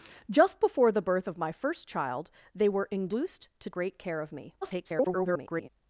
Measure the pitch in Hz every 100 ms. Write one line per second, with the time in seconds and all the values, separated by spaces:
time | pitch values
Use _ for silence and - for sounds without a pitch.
0 | - - - 214 381 - 427 - 240 214
1 | 185 185 190 170 160 - 269 339 - 180
2 | 135 127 170 - - 190 208 196 196 196
3 | 190 220 359 - - _ 208 180 180 -
4 | 185 160 151 147 127 _ 392 180 - 165
5 | 247 185 180 175 - 165 185 _